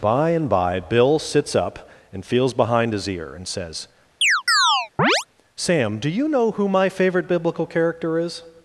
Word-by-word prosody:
By 145 +10 +2
and 160 -4 -1
by, 90 0 0
Bill 120 +11 +2
sits 145 -1 -2
up - - -3 0.2
and 95 -1 -13
feels 125 0 0
behind 115 -2 +1
his 100 -1 -5
ear 85 -4 -9
and 90 0 -16
says: 85 -4 -8 1.7
"Sam, 115 - 0
do 145 +7 -3
you 260 - -2
know 240 -7 +1
who 200 0 -2
my 190 0 +2
favourite 185 -1 0
Biblical 170 -2 -2
character 165 0 -2
is?" 170 0 -6
155 Hz, 160 wpm, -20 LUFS, 110-175 Hz, 1.7 s, By